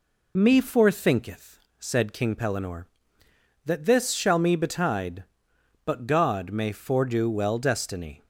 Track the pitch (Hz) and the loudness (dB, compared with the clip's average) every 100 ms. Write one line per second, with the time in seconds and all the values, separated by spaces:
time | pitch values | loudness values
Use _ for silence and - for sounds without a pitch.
0 | _ _ _ 185 214 262 - 247 214 - | _ _ _ 2 6 6 4 4 4 4
1 | 185 123 - - - _ _ _ - 127 | 0 0 -2 -18 -20 _ _ _ -4 -2
2 | 107 - 117 104 113 98 95 85 92 _ | -2 -2 -4 -2 -4 -4 -6 -10 -14 _
3 | _ _ _ _ _ _ - 165 156 254 | _ _ _ _ _ _ -6 -4 2 2
4 | 247 - 202 170 170 175 160 - 175 104 | 2 -2 2 2 2 0 -2 -2 -2 -2
5 | 92 90 - _ _ _ _ _ - 127 | -4 -10 -18 _ _ _ _ _ -6 -6
6 | 120 156 160 98 90 107 107 101 - 131 | 0 0 2 -2 -4 -4 -4 -6 -2 -2
7 | 131 117 113 104 104 117 135 113 - 92 | 0 0 0 0 -2 0 -2 -2 -6 -8
8 | 80 73 | -12 -14